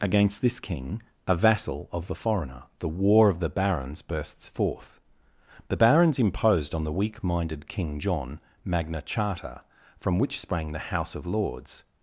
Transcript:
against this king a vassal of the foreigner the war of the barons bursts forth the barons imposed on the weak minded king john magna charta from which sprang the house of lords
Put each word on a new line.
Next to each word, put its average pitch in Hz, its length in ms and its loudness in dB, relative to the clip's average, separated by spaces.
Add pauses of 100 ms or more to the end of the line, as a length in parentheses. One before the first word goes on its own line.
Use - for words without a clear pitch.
against 101 380 2
this 123 180 2
king 78 440 -6 (240)
a 92 80 4
vassal 87 560 2
of 87 160 -6
the 90 80 -4
foreigner 80 480 -4 (160)
the 85 100 -4
war 101 400 6
of 85 100 0
the 87 100 0
barons 78 520 -2
bursts - 480 -6
forth - 500 -4 (680)
the 101 100 -2
barons 143 400 6
imposed 98 560 2
on 80 120 -2
the 78 60 -2
weak 101 320 -2
minded 82 460 -2
king 78 320 -4
john 73 400 -2 (240)
magna 82 380 -2
charta 95 600 -6 (360)
from 90 180 0
which 92 220 0
sprang 80 320 -2
the 78 80 -6
house 82 380 -4
of 76 100 -8
lords 87 560 -4 (200)